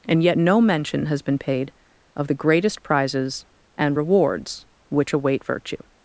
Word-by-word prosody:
And 165 Hz, 0 st, +3 dB
yet 175 Hz, 0 st, +4 dB
no 190 Hz, +7 st, +4 dB
mention 160 Hz, -12 st, +1 dB
has 145 Hz, -1 st, -2 dB
been 140 Hz, 0 st, -1 dB
paid 135 Hz, 0 st, -4 dB, 0.4 s
of 145 Hz, -1 st, -4 dB
the 150 Hz, -, 0 dB
greatest 160 Hz, +8 st, +1 dB
prizes 135 Hz, -2 st, -1 dB, 0.3 s
and 145 Hz, -1 st, 0 dB
rewards 175 Hz, +5 st, 0 dB, 0.2 s
which 145 Hz, +1 st, 0 dB
await 135 Hz, -3 st, 0 dB
virtue. -, -, -6 dB
150 Hz, 160 wpm, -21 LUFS, 140-165 Hz, 0.4 s, yet